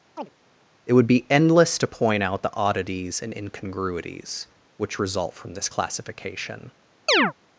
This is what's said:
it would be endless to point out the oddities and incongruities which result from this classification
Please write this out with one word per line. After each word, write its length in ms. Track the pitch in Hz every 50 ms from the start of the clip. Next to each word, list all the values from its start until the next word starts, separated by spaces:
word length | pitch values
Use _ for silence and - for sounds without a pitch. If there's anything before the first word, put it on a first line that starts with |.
| _ _ _ 320 262 160 _ _ _ _ _ _ _ _ _ _ _
it 60 | - 123
would 140 | 127 120
be 200 | 117 123 123 - _
endless 500 | 143 147 160 165 165 170 165 165 - -
to 80 | -
point 360 | - - - 127 110 107 104 98
out 220 | 92 98 98
the 120 | - 104 -
oddities 680 | 113 101 101 101 101 90 95 95 92 90 90 87 -
and 160 | - 113 104
incongruities 1080 | - 104 101 - - - 98 92 95 95 92 90 85 - - - - - - - - - _ _ _ _ _ _ -
which 220 | 107 - - -
result 360 | 104 92 95 98 87 - -
from 200 | - - 101 87
this 140 | 95 -
classification 1040 | - - - 90 - - - - - - - - 95 92 - - - 110 110 - 120 _ _ _ _ _ _ _ - 523 359 254 175 - _ _ _ _